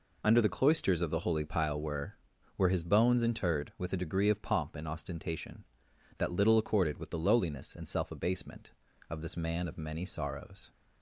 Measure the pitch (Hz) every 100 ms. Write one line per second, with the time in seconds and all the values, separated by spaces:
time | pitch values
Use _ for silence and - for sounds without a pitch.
0 | _ _ 107 117 104 - 135 165 - 85
1 | 82 80 87 78 76 82 78 73 76 73
2 | 78 - _ _ _ - 92 92 82 101
3 | 120 123 117 113 90 78 69 - 92 90
4 | 82 95 104 104 - 98 76 76 78 80
5 | - 82 - 80 - - - _ _ _
6 | _ - 90 90 104 113 107 104 82 76
7 | 82 82 87 117 87 69 73 - 80 87
8 | 78 78 90 92 - 60 - _ _ _
9 | - 80 80 - 82 85 87 - 78 78
10 | 92 - 71 69 - 98 - _ _ _